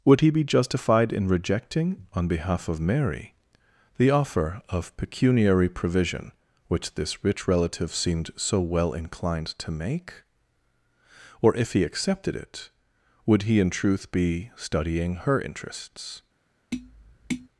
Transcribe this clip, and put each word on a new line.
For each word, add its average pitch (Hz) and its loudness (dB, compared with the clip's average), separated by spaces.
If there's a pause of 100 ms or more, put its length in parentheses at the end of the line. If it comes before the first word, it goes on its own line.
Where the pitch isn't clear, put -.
Would 135 8
he 156 6
be 156 0
justified 117 2
in 98 -2
rejecting, 101 -2
on 87 -2
behalf 85 -2
of 80 -4
Mary, 95 -2 (640)
the 123 6
offer 117 0
of - -6
pecuniary 101 4
provision 87 -2 (380)
which - -2
this - -6
rich - -2
relative 87 0
seemed 82 -2
so - -2
well 85 0
inclined 82 -6 (120)
to - -10
make? 87 -8 (1160)
Or, - 6
if 117 -2
he 95 2
accepted - -4
it, - -14 (560)
would 107 4
he 110 4
in 92 4
truth 98 0
be 87 0
studying 85 -2
her 135 -2
interests? - -14 (1400)